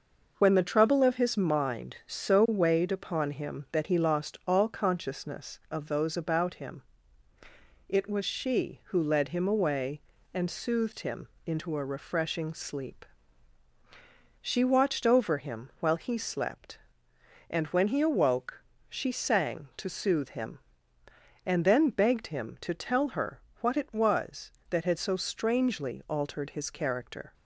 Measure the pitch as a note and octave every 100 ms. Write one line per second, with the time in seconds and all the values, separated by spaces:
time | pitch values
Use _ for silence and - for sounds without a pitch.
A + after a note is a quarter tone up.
0 | _ _ _ _ G3 F#3+ F3+ G#3+ A3 C#4
1 | B3+ B3+ A#3+ - F3 D3+ C#3 A#2+ B2+ -
2 | - - - G3 A3+ G#3 E3 E3 E3+ F#3
3 | - E3 D3 C3+ C#3+ C#3 C#3+ D#3 D3 E3+
4 | D#3+ D3+ D3+ - - F#3 A3 - G3 F3+
5 | - - - C#3 - - _ D#3 D3+ D3
6 | D#3+ E3+ D#3+ E3 F3+ - C3 C3+ - _
7 | _ - _ _ - - - _ - G3
8 | G3+ G#3 - - C4 A#3+ C#3 - - F3+
9 | D3+ D3+ C#3 F3 F#3 G#3+ E3 C#3 C3 D3+
10 | _ _ _ F#3 F3 - - A#3 A3 -
11 | C#3 A#2 A#2 _ - D#3 F3 D3+ C3+ C3+
12 | - E3+ D#3+ - D#3 D#3+ - C#3+ B2+ -
13 | - _ _ _ _ _ _ _ _ -
14 | - - _ _ - B3 B3+ C4 C4+ -
15 | A#3 B3+ A3 C#3+ C#3 A2+ C3 _ D#3+ E3
16 | - A#3 - - B2 - - - _ _
17 | _ _ _ - _ E3+ D#3 F3+ G3+ C#4
18 | D#4+ B3 C#3 B2+ - - _ _ _ -
19 | C4 - - G#3 C3+ A#2 C#3+ - F#3 -
20 | G#3 D#3+ C#3 - A2+ A#2+ _ _ _ _
21 | - - _ _ - F3+ E3+ B3 D#4 -
22 | G#3+ A#3+ - D3 A2 - - E3+ - B3
23 | C#4+ E3+ A2 - _ _ A#3+ C4+ - G#3+
24 | A3 D#3 - - - _ _ E3+ F3+ E3+
25 | - F#3+ - - A3+ B3 B3+ - C3+ C3
26 | - D3+ D3 - D3 D3+ C#3+ - C#3+ B2+
27 | A#2 - - _